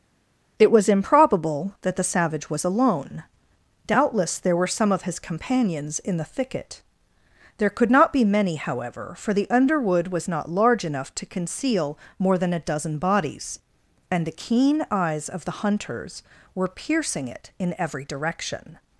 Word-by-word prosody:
It 215 - +8
was 220 -3 +6
improbable 195 - +4
that 185 0 -2
the 185 - 0
savage 165 -4 -1
was 155 +2 -3
alone; 235 +9 0 0.6
doubtless 220 - +2
there 180 -2 +1
were 180 +1 +1
some 200 +3 +1
of 190 - 0
his 175 -2 -5
companions 165 - -2
in 195 -5 -4
the 155 - -4
thicket. 260 - -7 0.8
There 205 -2 +3
could 235 +3 +1
not 315 +5 +8
be 265 -6 +3
many, 200 -4 +2
however, 120 -4 -7
for 210 - -3
the 200 0 +1
underwood 245 - +3
was 175 -3 -4
not 155 -4 -4
large 215 +5 +3
enough 140 -5 -6
to 200 - -7
conceal 175 - -3 0.2
more 190 -1 +2
than 180 -1 0
a 165 - -6
dozen 155 0 -3
bodies, 195 +5 -1 0.5
and 175 -3 0
the 160 - -5
keen 265 - +1
eyes 160 -7 -1
of 185 -5 -10
the - - -7
hunters 210 -1 -4 0.3
were 185 -1 -2
piercing 235 - -3
it - - -16
in 175 -3 -3
every 150 -6 -5
direction. 155 +4 -6
185 Hz, 160 wpm, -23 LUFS, 160-215 Hz, 0.8 s, It